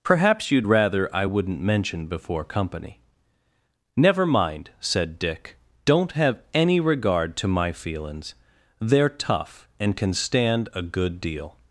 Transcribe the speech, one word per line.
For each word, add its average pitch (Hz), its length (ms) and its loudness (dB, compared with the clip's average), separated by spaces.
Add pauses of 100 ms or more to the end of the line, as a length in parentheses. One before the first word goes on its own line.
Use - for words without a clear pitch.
"Perhaps 202 480 2
you'd 127 160 2
rather 101 500 2
I 95 100 0
wouldn't 95 380 -2
mention 95 460 0
before 82 380 -6
company." - 560 -6 (920)
"Never 180 320 4
mind," 85 520 0
said 82 400 -4
Dick. - 380 -6 (280)
"Don't 170 280 4
have 143 280 0 (120)
any 175 260 2
regard 107 580 0
to - 100 -4
my 87 260 0
feelin's. 78 600 -10 (440)
They're 139 300 4
tough, - 580 -4 (120)
and 104 180 0
can 95 160 0
stand 117 600 0
a 90 80 -4
good 90 360 -2
deal." 78 380 -8 (140)